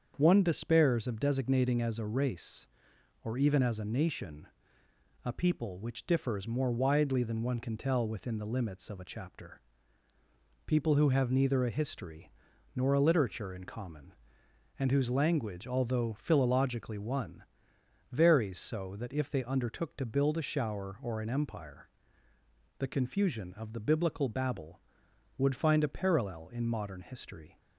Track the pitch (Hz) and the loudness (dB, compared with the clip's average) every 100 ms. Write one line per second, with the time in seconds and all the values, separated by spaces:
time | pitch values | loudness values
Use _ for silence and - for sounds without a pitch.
0 | _ - 156 196 170 156 - 165 147 120 | _ 4 6 6 4 0 2 4 6 4
1 | 127 110 139 135 120 131 123 120 117 110 | -2 0 0 0 2 2 4 2 0 -2
2 | 107 120 139 90 - - - _ _ _ | -2 0 0 -2 -8 -10 -14 _ _ _
3 | _ _ - 127 143 139 127 107 104 120 | _ _ -6 2 4 4 2 0 -2 0
4 | 160 - 92 73 87 _ _ _ _ _ | 0 -2 -8 -10 -16 _ _ _ _ _
5 | _ _ 123 - 175 - 110 92 113 - | _ _ -8 0 0 0 -6 -6 -8 -8
6 | - - - 104 104 120 131 120 131 147 | -2 -2 0 -4 -4 -2 0 0 2 2
7 | 147 131 113 113 117 120 117 110 135 131 | 2 0 0 -2 -2 -2 -4 -4 0 0
8 | 110 110 123 110 107 123 113 92 - 101 | 0 -4 -4 -4 -2 -2 -2 -4 -10 -10
9 | - 113 90 - 85 - _ _ _ _ | -10 -10 -12 -14 -16 -18 _ _ _ _
10 | _ _ _ _ _ _ - 151 160 147 | _ _ _ _ _ _ 0 0 4 4
11 | 147 135 127 131 135 131 123 107 147 - | 4 4 4 2 4 2 0 0 -4 -4
12 | 87 80 - - _ _ _ - 131 139 | -10 -12 -18 -20 _ _ _ -2 2 4
13 | 147 170 123 - 98 92 92 - 95 78 | 6 4 2 -2 -8 -8 -10 -10 -10 -12
14 | 78 - - _ _ _ _ - 135 139 | -18 -20 -20 _ _ _ _ -4 0 2
15 | 120 131 156 165 110 90 131 127 120 127 | 2 2 2 2 -2 -8 -4 -2 0 0
16 | 117 107 - 151 123 127 135 117 - 104 | 0 -4 2 4 6 4 2 -2 -6 -8
17 | 104 135 92 85 - _ _ _ _ _ | -4 -4 -4 -12 -20 _ _ _ _ _
18 | _ 123 170 151 101 92 - 110 95 101 | _ 4 6 6 2 -4 -4 -4 -6 -6
19 | 120 143 143 135 120 170 120 - 165 - | -4 -4 0 -2 0 0 0 -4 -8 -4
20 | 123 135 147 156 143 - 113 104 98 101 | -2 2 2 0 -4 -2 -2 -4 -6 -8
21 | 127 113 110 135 147 90 78 73 - _ | -6 -4 -2 -2 -4 -6 -12 -16 -20 _
22 | _ _ _ _ _ _ _ _ 131 139 | _ _ _ _ _ _ _ _ -4 -2
23 | 127 - 196 110 90 98 110 110 110 156 | -2 0 0 0 -8 -8 -8 -4 0 2
24 | 170 - 135 120 131 104 78 - _ _ | 2 0 -2 0 -2 -4 -8 -18 _ _
25 | _ _ _ - 135 135 156 156 151 - | _ _ _ 0 0 2 4 4 2 -2
26 | 190 160 101 82 82 120 117 113 101 92 | 0 2 0 -8 -10 -4 -2 -2 -4 -8
27 | 87 127 - 92 78 _ _ | -10 -14 -12 -14 -16 _ _